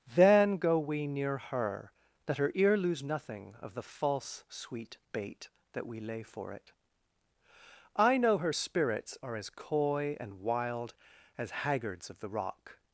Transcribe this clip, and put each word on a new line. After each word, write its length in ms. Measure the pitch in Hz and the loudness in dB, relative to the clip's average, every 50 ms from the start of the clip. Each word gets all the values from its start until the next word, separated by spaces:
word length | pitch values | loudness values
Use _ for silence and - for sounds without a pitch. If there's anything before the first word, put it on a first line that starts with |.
| _ | _
Then 500 | - - 170 180 196 208 208 202 202 196 | 0 6 8 10 10 10 8 8 6 2
go 200 | 170 185 170 165 | 2 2 4 4
we 300 | 165 151 143 151 151 147 | 4 2 0 -2 -2 -2
near 300 | 143 143 139 139 139 139 | -2 -2 -2 -2 -2 -2
her, 540 | 131 - - 139 127 117 104 98 101 - - _ _ _ _ _ _ _ | -4 -6 -4 -2 0 0 0 -2 -4 -10 -14 _ _ _ _ _ _ _
that 120 | - 143 | -6 -2
her 140 | - 143 147 - | 0 0 0 2
ear 220 | 190 190 196 208 | 2 2 4 4
lose 260 | 208 180 175 170 131 139 | 2 0 -2 -2 -2 -4
nothing 520 | 139 151 151 - - 113 104 98 98 107 - | -6 -6 -6 -6 -10 -12 -10 -12 -14 -14 -12
Of 160 | - 120 92 | -12 -10 -10
the 80 | 120 - | -10 -12
false 600 | - - - 156 143 143 135 - - - - - _ | -12 -6 -2 0 0 0 0 -4 -8 -14 -14 -16 _
sweet 480 | - - - - 131 113 117 - - _ _ _ - | -14 -14 -12 -10 -10 -10 -10 -12 -18 _ _ _ -6
bait 360 | 113 101 101 - _ - - _ _ _ _ - | -6 -6 -6 -10 _ -20 -20 _ _ _ _ -10
that 120 | 120 - | -8 -8
we 140 | 120 117 110 | -8 -10 -10
lay 240 | 107 110 113 113 110 | -8 -8 -8 -10 -12
for 280 | - - 110 95 95 | -12 -12 -12 -10 -10
it. 200 | 98 104 _ - _ _ _ _ _ _ _ _ _ _ _ _ _ _ _ _ - - - - - - - _ _ | -12 -14 _ -20 _ _ _ _ _ _ _ _ _ _ _ _ _ _ _ _ -20 -20 -20 -20 -20 -20 -20 _ _
I 200 | - 208 240 262 | 4 6 6 6
know 220 | 262 240 226 214 | 6 4 4 4
her 160 | 151 165 165 | 4 2 0
spirits 680 | 147 - - - _ 180 156 123 107 107 - - - - - | -2 -2 -6 -2 _ 0 2 2 0 -2 -4 -8 -14 -12 -8
are 140 | 131 117 | -8 -6
as 120 | 110 98 - | -6 -8 -10
coy 680 | _ - - - 147 151 147 143 143 143 147 147 147 - | _ -16 -8 -2 0 0 2 2 0 0 -2 -4 -4 -6
and 220 | 120 107 101 95 | -8 -10 -10 -6
wild 520 | 95 113 117 120 120 120 120 120 120 117 - _ _ - - - - _ _ | -2 0 0 0 0 -2 -4 -4 -6 -8 -12 _ _ -20 -20 -20 -20 _ _
As 260 | - 120 107 - - - | -8 -8 -6 -6 -4 0
haggards 460 | 143 143 127 113 107 92 87 - - | 0 0 0 -2 -6 -8 -8 -12 -16
of 100 | 92 - | -12 -12
the 100 | - 101 | -10 -6
rock." 500 | 101 110 95 95 - _ _ - - _ _ _ | -4 -4 -4 -4 -8 _ _ -20 -20 _ _ _